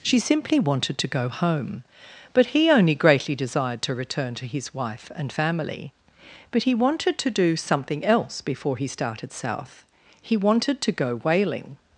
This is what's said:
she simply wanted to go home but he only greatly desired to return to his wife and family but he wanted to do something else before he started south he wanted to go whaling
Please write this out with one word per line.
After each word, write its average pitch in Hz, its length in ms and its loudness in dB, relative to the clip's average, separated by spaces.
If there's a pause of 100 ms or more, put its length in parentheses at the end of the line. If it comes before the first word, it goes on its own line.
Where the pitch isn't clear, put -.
she - 180 2
simply 294 400 2
wanted 143 380 0
to - 100 -4
go 127 220 -2
home 147 540 -2 (500)
but 247 140 6
he 311 220 2
only 185 260 6
greatly 143 400 4
desired 127 480 -2
to 139 100 -4
return 127 420 -4
to 127 120 -10
his 120 260 -8
wife 117 420 -8
and 139 160 -6
family - 640 -4 (600)
but 240 120 2
he 254 120 2
wanted 302 440 0
to 262 120 -2
do 170 260 2
something 147 480 -2
else 208 360 0
before 139 360 -4
he 135 100 -4
started 120 460 -6
south - 500 -8 (380)
he - 160 -2
wanted 226 460 0
to - 80 0
go 123 260 -2
whaling 156 600 0 (220)